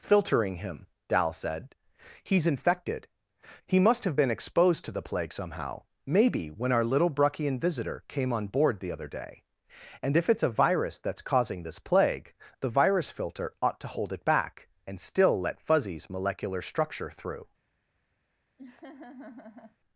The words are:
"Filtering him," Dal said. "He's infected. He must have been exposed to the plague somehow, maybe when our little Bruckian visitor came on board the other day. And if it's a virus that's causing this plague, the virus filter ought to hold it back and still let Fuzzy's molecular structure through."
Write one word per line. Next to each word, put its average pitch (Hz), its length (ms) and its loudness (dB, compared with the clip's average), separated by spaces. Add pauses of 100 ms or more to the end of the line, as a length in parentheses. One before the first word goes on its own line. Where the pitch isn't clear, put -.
"Filtering 127 540 2
him," 87 320 -8 (200)
Dal 90 240 2
said. 82 440 -8 (480)
"He's 175 240 2
infected. 139 600 -2 (600)
He 185 100 2
must 208 260 4
have 151 140 0
been 131 160 2
exposed 170 540 2
to 104 80 -8
the 92 80 -2
plague 85 320 -4
somehow, 78 540 -8 (200)
maybe 147 440 2
when 113 220 -2
our 120 140 4
little 143 240 2
Bruckian 143 500 0
visitor 131 460 -4
came 127 280 -2
on 107 140 -2
board 131 340 0
the 90 100 -4
other 78 160 -6
day. 55 380 -12 (560)
And 139 160 2
if 170 100 2
it's 220 160 4
a 131 60 2
virus 135 500 0
that's - 220 -6
causing 110 420 0
this 80 160 -8
plague, 107 540 0 (260)
the 131 80 -2
virus 151 420 2
filter 90 520 -6
ought - 180 0
to - 140 -10
hold 98 180 -4
it 92 140 -6
back 127 420 -2 (180)
and 98 140 -10
still 151 400 2
let 87 220 -4
Fuzzy's 104 480 0
molecular 95 500 -4
structure 120 500 -4
through." - 380 -10 (2500)